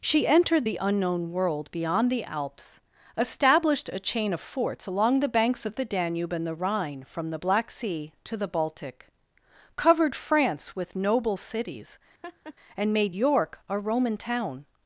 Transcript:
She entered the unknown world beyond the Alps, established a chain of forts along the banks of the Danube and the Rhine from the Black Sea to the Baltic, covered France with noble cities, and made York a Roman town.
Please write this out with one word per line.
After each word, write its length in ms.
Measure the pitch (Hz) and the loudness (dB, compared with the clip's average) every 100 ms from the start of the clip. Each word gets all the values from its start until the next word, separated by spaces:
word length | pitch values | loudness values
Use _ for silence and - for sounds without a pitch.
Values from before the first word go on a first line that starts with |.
She 220 | - 311 | 2 2
entered 400 | 175 320 339 330 | 6 4 6 2
the 160 | 226 202 | 2 0
unknown 520 | 196 202 180 175 170 | 0 2 2 0 -2
world 360 | 180 185 151 151 | 0 0 -2 -4
beyond 360 | 170 165 180 247 | -4 0 2 2
the 140 | 247 | 0
Alps, 560 | - 156 143 - - - _ _ - - | -4 -4 -6 -8 -20 -20 _ _ -10 -4
established 720 | 240 - 262 311 311 285 - | -4 2 4 6 4 0 -2
a 80 | 190 | -6
chain 340 | - 233 214 | -4 -2 -2
of 60 | 175 | -2
forts 480 | - 269 190 110 - | -4 -4 -4 -4 -6
along 320 | 185 226 269 | 0 2 4
the 80 | 262 | 2
banks 380 | 226 226 247 | 2 2 0
of 100 | 214 | -6
the 80 | 220 | -6
Danube 480 | 247 190 170 170 170 | -4 -2 -2 -2 -4
and 160 | 170 165 | -4 -4
the 80 | |
Rhine 480 | 160 185 214 156 139 | -2 -2 -2 -2 -6
from 280 | 131 - 160 | -10 -6 -6
the 60 | 160 | -4
Black 360 | 180 202 233 | 0 0 0
Sea 420 | - 226 165 151 _ | -6 -4 -4 -6 _
to 140 | - 226 | -10 -6
the 100 | 196 | -4
Baltic, 600 | 170 156 - 139 - - _ _ _ _ - - - | -2 -2 -4 -14 -14 -20 _ _ _ _ -20 -16 2
covered 380 | 320 330 311 | 4 6 2
France 640 | - - 302 254 147 - - | 0 0 2 4 0 -8 -8
with 200 | 175 185 | -6 -2
noble 400 | 196 240 226 196 | 2 2 0 -4
cities, 600 | - 220 233 120 - - _ _ 349 _ 311 - - - | -4 -6 -6 -8 -14 -20 _ _ -18 _ -20 -20 -16 -4
and 180 | 214 | 0
made 220 | 214 208 | 2 0
York 460 | 175 262 277 160 - - | 2 2 4 2 -6 -6
a 120 | 202 | -4
Roman 360 | 202 240 247 | -2 0 0
town. 520 | 208 233 240 190 131 147 _ | -2 -4 -4 -4 -8 -14 _